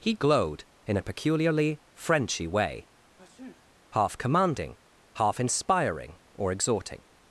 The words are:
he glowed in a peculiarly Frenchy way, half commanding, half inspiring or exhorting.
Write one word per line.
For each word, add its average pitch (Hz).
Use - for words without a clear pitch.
he 220
glowed 120
in 101
a 92
peculiarly 156
Frenchy 123
way, 82
half 104
commanding, 135
half 104
inspiring 123
or 92
exhorting. 95